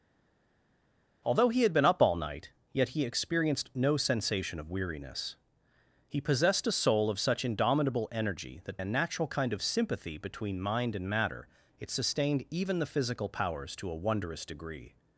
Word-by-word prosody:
Although 240 +2 +5
he 245 +2 +2
had 220 - +5
been - - +5
up 180 +1 +5
all - - +7
night, 75 -3 -7 0.2
yet 130 -2 +2
he 145 +1 -1
experienced 145 +1 0
no 135 +4 +3
sensation 110 - 0
of 75 +2 -12
weariness: 80 -8 -5 0.7
he 145 - -4
possessed 165 - +3
a 220 - +4
soul 105 0 +4
of 100 - -3
such 125 +3 +2
indomitable 125 0 +1
energy 100 - -4
that - - -9
a 95 - -6
natural 165 - 0
kind 135 -3 -1
of 105 - -4
sympathy 210 - -1
between 100 -4 -6
mind 110 +3 -1
and 95 -1 -5
matter, 105 - -1 0.3
it - - -11
sustained 145 -3 +1
even 185 +2 -1
the 145 -2 -3
physical 125 -7 -1
powers - - -4
to - - -8
a 80 - -6
wondrous 85 -5 -3
degree. 80 0 -12
115 Hz, 165 wpm, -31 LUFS, 95-145 Hz, 0.7 s, all